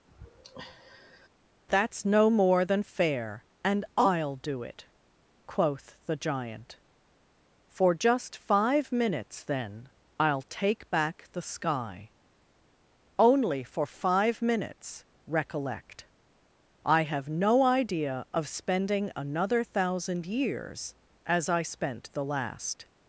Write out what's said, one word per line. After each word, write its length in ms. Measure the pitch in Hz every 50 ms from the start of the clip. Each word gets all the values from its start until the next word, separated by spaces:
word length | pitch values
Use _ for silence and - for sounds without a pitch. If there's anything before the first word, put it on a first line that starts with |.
| _ _ - - - - _ - - - - - - - - - - - - - - - - - - _ _ _ _ _ _ _ _ -
"That's 340 | 196 190 214 233 - - -
no 280 | 196 202 214 214 220
more 340 | 226 214 190 185 185 180 185
than 160 | 175 196 202
fair, 640 | 202 - - - 175 160 143 123 113 110 104 107 _ _ _ _ -
and 220 | 196 202 202 196 - _
I'll 380 | - - 196 180 165 156 143 139
do 300 | 131 - 151 139 123 117
it," 240 | - - - - _ _ _ _ _ _ _ _ _ _ _ _
quoth 580 | - - - 175 151 143 135 - - - _ _
the 80 | - 160
giant. 640 | 139 - 156 143 131 123 117 110 110 117 - - _ _ _ _ _ _ _ _ _ _ _ _ _ _ _ _ _ _
"For 260 | _ _ - 185 180 175
just 420 | 160 - 233 240 254 - - -
five 560 | - _ - 208 202 208 240 277 302 269 -
minutes, 520 | 247 240 233 220 175 123 101 _ - - -
then, 460 | - 143 131 120 101 101 110 123 - _ _ _ _ _
I'll 240 | - 156 156 139 135
take 480 | 131 _ - - 196 196 226 _ - _
back 400 | - 160 151 156 165 - - -
the 120 | - 180 -
sky. 680 | - - - - 170 151 131 120 107 92 90 104 - _ _ _ _ _ _ _ _ _ _ _ _ _ _ _ _ _ _ _ _ _ -
Only 420 | 220 240 269 277 254 185 143 135
for 240 | 123 - - 165 147
five 560 | - - - - 185 180 190 208 233 226 -
minutes, 640 | 233 233 233 220 147 - - _ - - - - - _ _ _ _
recollect. 760 | - 151 160 143 - - 151 139 135 113 95 _ - - - - _ _ _ _ _ _ _ _ _ _ _ _ _ _ _ _
I 200 | - 156 160 160
have 240 | 143 151 143 135
no 340 | 147 156 165 190 208 233 262
idea 640 | 269 254 254 262 262 208 185 165 151 139 131 131 - _ -
of 140 | 165 156
spending 640 | - - - _ - 185 185 196 190 202 202 202 196 -
another 480 | - 139 143 143 160 185 196 247 233 233
thousand 600 | _ - 202 185 180 185 180 - - 180 175 160
years 680 | 175 208 254 285 214 135 - - - - - - - - _ _ _ _ _ _
as 240 | - 175 175 156
I 140 | 190 175 170
spent 480 | 160 - - _ 180 143 120 110 - - _
the 100 | 143 139
last. 640 | 139 147 135 123 107 - - - - - - - _ _ _ _